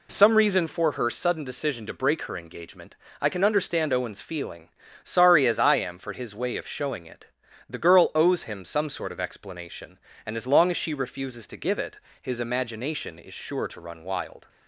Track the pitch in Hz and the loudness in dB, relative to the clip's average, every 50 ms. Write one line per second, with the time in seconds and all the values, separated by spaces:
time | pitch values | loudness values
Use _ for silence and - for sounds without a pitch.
0 | _ - - - 196 220 226 214 214 214 180 185 170 156 - - 165 156 135 - | _ -8 6 6 6 8 8 6 4 4 2 2 0 0 -2 0 0 0 2 0
1 | 123 117 - - - 175 180 160 143 131 123 - - 151 127 120 110 101 95 - | -2 0 -2 0 0 0 0 0 -4 -6 -6 -2 -2 -2 -2 -2 -6 -8 -6 0
2 | 127 139 160 160 - - 101 87 85 82 82 85 85 82 - 90 87 95 - _ | 0 0 0 0 -4 -8 -8 -8 -8 -10 -12 -12 -12 -12 -14 -16 -16 -16 -18 _
3 | _ - - - - 151 - 175 185 214 220 196 - - - 165 160 147 131 127 | _ -20 -8 -2 -2 -2 2 2 2 2 2 2 0 0 -2 0 0 2 0 0
4 | 127 113 101 - - - 165 151 131 98 87 85 82 _ _ _ - - - - | 0 -4 -8 -12 -10 -8 -6 -4 -4 -6 -8 -12 -16 _ _ _ -20 -20 -20 -20
5 | _ - - 180 180 180 180 156 135 120 113 113 120 143 151 123 98 90 87 90 | _ -2 4 6 6 8 8 6 6 4 4 4 4 4 4 2 0 -4 -6 -8
6 | - 107 95 101 127 110 101 104 123 123 117 90 - - - - 151 143 123 90 | -10 -10 -6 -6 -8 -8 -4 -4 -4 -2 -2 -4 -6 -8 -6 -4 -4 -4 -4 -6
7 | 85 80 87 _ - _ _ _ _ _ - - - - 117 117 - 175 185 185 | -8 -14 -18 _ -20 _ _ _ _ _ -20 -20 -14 -12 -10 0 4 6 8 8
8 | 165 - - 156 165 180 185 170 - - 104 98 90 - - 143 160 147 - - | 6 6 4 4 4 6 4 2 -2 -6 -8 -8 -8 -2 -2 -2 -2 -2 -6 -6
9 | 107 92 90 87 90 - - - - 101 90 87 87 82 - - - 76 92 _ | -6 -6 -4 -4 -4 -6 -6 -12 -10 -10 -10 -10 -10 -12 -12 -14 -14 -16 -18 _
10 | _ - - - _ 110 113 113 107 127 139 156 175 180 175 - - 160 151 135 | _ -20 -20 -12 _ -6 -6 -6 -2 4 4 4 4 4 0 -4 -4 -6 -4 -4
11 | 127 117 - 139 135 131 117 120 110 - 113 95 - 165 202 143 87 82 - - | -6 -6 -6 -8 -8 -8 -8 -10 -12 -12 -12 -6 -4 -2 -2 -2 -4 -6 -8 -16
12 | _ - - _ _ 131 127 113 120 117 123 127 127 113 113 107 120 147 156 - | _ -20 -20 _ _ -6 -4 -4 -2 -2 -2 -2 -2 -4 -6 -6 -6 -6 -6 -6
13 | - 92 82 82 80 95 - - - - 143 135 113 98 - 90 85 85 85 82 | -8 -10 -12 -12 -16 -16 -14 -14 -10 -6 -4 -4 -4 -6 -8 -10 -10 -10 -10 -10
14 | 82 92 95 90 80 82 - - - _ _ _ _ | -6 -4 -2 -2 -4 -6 -10 -18 -20 _ _ _ _